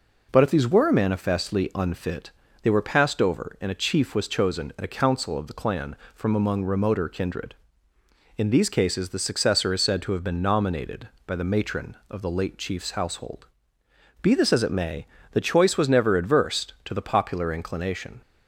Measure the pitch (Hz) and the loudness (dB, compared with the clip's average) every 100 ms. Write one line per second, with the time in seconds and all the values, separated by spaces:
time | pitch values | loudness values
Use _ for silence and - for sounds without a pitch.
0 | _ _ _ 131 139 160 120 190 330 170 | _ _ _ 4 6 4 4 4 6 4
1 | 95 92 - 87 - 101 92 98 92 85 | 2 0 0 -2 0 -2 -2 -2 -2 -2
2 | 92 82 - _ _ _ 120 107 - 147 | -6 -8 -12 _ _ _ 2 2 2 2
3 | 143 - 98 85 - - 98 92 - 165 | 2 2 0 0 -8 -8 -8 -4 0 0
4 | 127 107 - - 95 85 73 - - - | 0 -2 -2 0 0 0 -8 -8 -10 0
5 | 135 131 - 76 78 - 113 90 69 - | 0 0 -4 -6 -8 -6 -4 -4 -6 -12
6 | - - 113 107 104 101 95 98 104 107 | -20 -4 -2 0 0 0 -2 0 0 0
7 | 80 - 92 - - - _ _ _ _ | -2 -4 -4 -4 -10 -18 _ _ _ _
8 | _ _ _ - 104 131 208 - 90 - | _ _ _ -4 2 4 4 2 0 0
9 | 92 95 - - 117 101 95 92 107 95 | -6 -6 -6 0 2 2 0 0 0 0
10 | - 95 92 87 98 107 98 82 62 - | -2 -4 -2 0 2 2 2 -2 -6 -12
11 | - _ - 90 87 107 101 78 78 - | -16 _ -8 -4 0 0 -2 -6 -8 -18
12 | _ 95 92 87 95 - - 90 - - | _ -8 -4 -2 -4 -6 -8 -8 -6 -6
13 | 87 - - - - _ _ _ _ _ | -6 -8 -12 -14 -18 _ _ _ _ _
14 | _ _ 185 277 294 131 110 92 85 78 | _ _ 2 4 4 2 2 -2 -4 -6
15 | - - - - - 165 190 - 139 127 | -12 -20 -4 -4 2 4 4 2 4 4
16 | 110 92 90 147 78 - - - - 98 | 4 2 4 2 2 -4 -8 -14 -8 -8
17 | - 104 - 90 85 80 - 85 92 90 | 0 0 0 -4 -4 -4 -6 -6 -4 -6
18 | - 123 _ _ | -10 -18 _ _